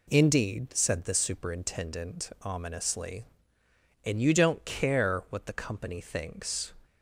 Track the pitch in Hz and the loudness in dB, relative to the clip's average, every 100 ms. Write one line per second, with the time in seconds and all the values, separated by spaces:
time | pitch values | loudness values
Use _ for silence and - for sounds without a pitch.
0 | - 143 156 139 101 104 127 - - 90 | 4 6 8 6 2 -2 -4 0 2 0
1 | 85 92 - 95 90 85 90 - 85 85 | 0 0 0 -4 -6 -6 -6 -4 -6 -6
2 | 85 175 - - 101 90 85 85 - - | -8 -8 -10 -8 -6 -6 -6 -4 -4 -4
3 | 87 95 117 _ _ _ _ _ _ _ | -6 -10 -14 _ _ _ _ _ _ _
4 | 113 104 131 160 165 - - - 139 139 | -4 2 4 6 4 4 -8 -2 2 4
5 | 101 92 - 101 - - - 107 90 87 | 2 0 -4 -10 -8 -10 -8 -8 -6 -8
6 | - 90 80 - - - - - _ _ | -8 -8 -8 -10 -6 -6 -8 -12 _ _